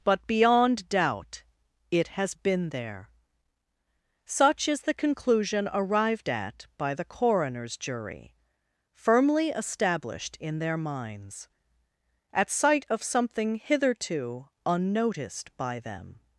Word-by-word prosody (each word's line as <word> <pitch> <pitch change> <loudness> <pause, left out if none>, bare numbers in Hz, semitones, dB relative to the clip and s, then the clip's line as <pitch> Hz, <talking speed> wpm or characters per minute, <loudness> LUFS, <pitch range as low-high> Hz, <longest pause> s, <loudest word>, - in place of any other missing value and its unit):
But 195 -2 +2
beyond 230 -2 +5
doubt 170 - -1 0.5
it 170 -1 +2
has 195 -2 -3
been 180 0 -1
there. 115 - -9 1.2
Such 290 +2 +4
is 295 -2 0
the 310 - 0
conclusion 220 -9 +1
arrived 210 +3 +1
at 105 -5 -5
by 140 -1 -2
the 175 - -6
Coroner's 150 - -1
jury, 120 -7 -9 0.6
firmly 290 +7 +4
established 205 - -3
in 155 0 -6
their 160 0 -2
minds, 110 -10 -8 0.8
at 195 +1 +1
sight 290 -1 +4
of 225 -1 -1
something 225 -3 0
hitherto 180 - -1 0.2
unnoticed 190 - -1
by 125 -3 -5
them. 110 -4 -13
195 Hz, 110 wpm, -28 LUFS, 140-230 Hz, 1.2 s, beyond